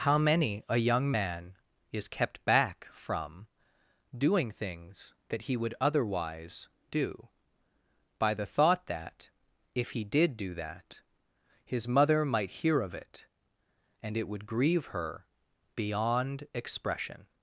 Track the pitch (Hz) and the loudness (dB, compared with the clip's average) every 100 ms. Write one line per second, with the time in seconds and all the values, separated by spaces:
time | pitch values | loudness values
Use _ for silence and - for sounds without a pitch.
0 | 143 151 151 170 131 104 - 120 117 123 | 4 4 4 4 2 -2 0 2 4 2
1 | 139 113 95 85 87 - _ _ _ 110 | 2 0 -2 -4 -10 -20 _ _ _ -2
2 | - - 123 - - 123 117 - - - | -2 0 -4 -2 4 4 4 -6 -20 -16
3 | - 90 78 85 110 _ _ _ _ _ | -4 -4 -4 -12 -20 _ _ _ _ _
4 | _ 120 143 196 120 - 98 85 85 95 | _ 0 2 2 -2 -4 -8 -8 -14 -16
5 | - _ _ 113 - 123 113 - 139 147 | -16 _ _ -6 -2 0 -2 0 0 2
6 | 110 92 82 80 82 - - _ _ 156 | 0 -2 -4 -8 -8 -8 -10 _ _ -2
7 | 117 - - _ _ _ _ _ _ _ | -2 -4 -18 _ _ _ _ _ _ _
8 | _ _ 107 104 101 - 156 180 - 82 | _ _ 2 2 -2 4 4 4 -2 -6
9 | 82 _ - _ _ _ _ 123 120 120 | -6 _ -20 _ _ _ _ -4 -2 -4
10 | 104 143 170 110 98 82 78 90 _ - | 0 2 2 0 -6 -4 -8 -10 _ -20
11 | _ _ _ _ _ _ _ 123 117 127 | _ _ _ _ _ _ _ -4 2 4
12 | 143 156 147 113 98 - 160 151 95 85 | 6 4 2 0 -2 0 2 2 0 -6
13 | - - - _ _ _ _ _ _ _ | -12 -18 -20 _ _ _ _ _ _ _
14 | 107 107 92 101 107 113 143 175 - 92 | -4 -2 -2 -6 -4 2 4 2 0 -6
15 | 80 82 _ _ _ _ _ - 104 104 | -4 -8 _ _ _ _ _ -4 -2 0
16 | 113 120 131 139 - 120 - - 104 - | 2 2 0 -4 -6 -6 -4 -2 -2 -4
17 | - - 98 _ | -6 -10 -18 _